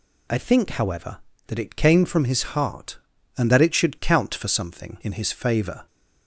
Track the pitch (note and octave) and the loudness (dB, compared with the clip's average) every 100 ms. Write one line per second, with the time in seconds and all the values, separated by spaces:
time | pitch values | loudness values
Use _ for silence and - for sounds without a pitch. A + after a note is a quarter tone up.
0 | _ _ _ B2+ - B3+ G3 - G#2 E2+ | _ _ _ -6 2 2 2 -2 -2 -2
1 | F#2 F#2+ - _ - A2 G#2 - D3+ E3+ | -10 -14 -20 _ -8 -6 -6 2 4 6
2 | F3 E3+ B2+ C3 - D3 B2+ - - - | 4 0 0 -2 -4 -2 -4 -6 -18 -20
3 | _ _ _ - A#2 B2+ D#3+ - D#3+ - | _ _ _ -4 2 4 4 2 -2 -2
4 | - E3 G2+ - G#2 - F2+ - - - | 2 2 0 -8 -6 -6 -6 -12 -16 -10
5 | - A2 G#2+ - B2 A2+ F#2 - - _ | -8 -6 -8 -4 -2 -2 -2 -10 -18 _
6 | _ _ | _ _